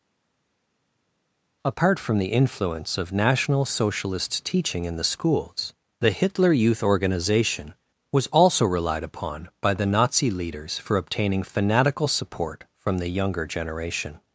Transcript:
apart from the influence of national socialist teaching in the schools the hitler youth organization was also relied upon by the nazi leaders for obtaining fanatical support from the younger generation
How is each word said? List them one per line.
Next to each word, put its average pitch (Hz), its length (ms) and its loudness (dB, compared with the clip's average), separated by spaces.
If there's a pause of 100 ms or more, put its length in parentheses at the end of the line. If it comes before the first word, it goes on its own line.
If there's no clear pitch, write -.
(1600)
apart 170 360 0
from 110 180 0
the 98 160 2
influence 95 640 0
of 90 160 -4
national 131 540 2
socialist - 760 -4
teaching 92 420 -2
in 85 120 -4
the 82 80 -4
schools - 720 -2 (240)
the 113 120 4
hitler 185 420 2
youth 113 300 4
organization 95 920 0 (360)
was 135 180 0
also 165 360 4
relied 85 380 0
upon 80 480 -10 (100)
by 101 140 2
the 101 100 -2
nazi 113 460 2
leaders 85 480 -6
for - 180 -2
obtaining 95 460 0
fanatical 123 640 2
support - 580 -6 (140)
from 92 180 -2
the 87 140 -2
younger 92 340 -2
generation 80 760 -6 (140)